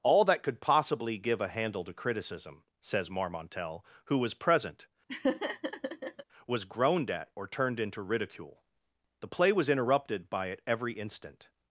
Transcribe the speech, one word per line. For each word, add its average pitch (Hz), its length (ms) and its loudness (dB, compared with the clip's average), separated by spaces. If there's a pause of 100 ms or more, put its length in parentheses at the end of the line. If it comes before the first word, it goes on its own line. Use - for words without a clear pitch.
"All 175 220 8
that 180 180 4
could 123 180 -2
possibly 117 560 2
give 107 240 0
a 98 60 0
handle 101 360 -4
to 87 100 -10
criticism," 90 680 -6 (160)
says 92 300 -2
Marmontel, 85 760 -6 (200)
who 139 120 0
was 120 160 0
present, 135 540 0 (1600)
"was 113 180 -2
groaned 127 460 2
at 82 240 -6
or 98 120 -8
turned 127 320 -2
into 104 220 -4
ridicule. 95 600 -6 (580)
The 110 60 -10
play 180 240 4
was 175 180 4
interrupted 127 600 2
by 95 180 -2
it 92 200 -6
every 117 260 0
instant. - 560 -10 (220)